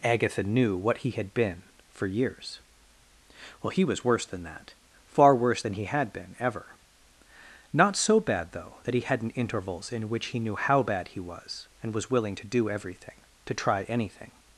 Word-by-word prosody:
Agatha 120 -4 +2
knew 105 -1 +2
what 115 +6 0
he 130 - -3
had 105 -3 -6
been 100 -7 0 0.3
for - - -5
years? 115 +7 -3 1.0
Well - - -3
he 190 - +3
was - - -2
worse 120 -2 +3
than 90 -2 -11
that; 80 -1 -15 0.3
far 140 -2 +8
worse 120 -1 +1
than 110 -4 -4
he 105 +1 -5
had 140 -3 -1
been, - - -13
ever. - - -4 1.0
Not 180 +6 +6
so 215 +1 +6
bad 85 - -2
though - - -13
that 120 - -2
he 120 - +3
hadn't 115 -3 -1
intervals 110 -7 -5
in 110 -2 -5
which 115 0 -3
he 125 - -4
knew 110 -3 -4
how 140 -1 +4
bad 110 -4 -3
he 100 - -11
was, 85 -2 -11
and 110 -1 -5
was 110 +3 -4
willing 110 -6 +1
to - - -11
do 110 0 +1
everything, 100 -3 -9 0.2
to - - -5
try 95 - +1
anything. 115 -2 -5
115 Hz, 190 wpm, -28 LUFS, 100-125 Hz, 1.0 s, far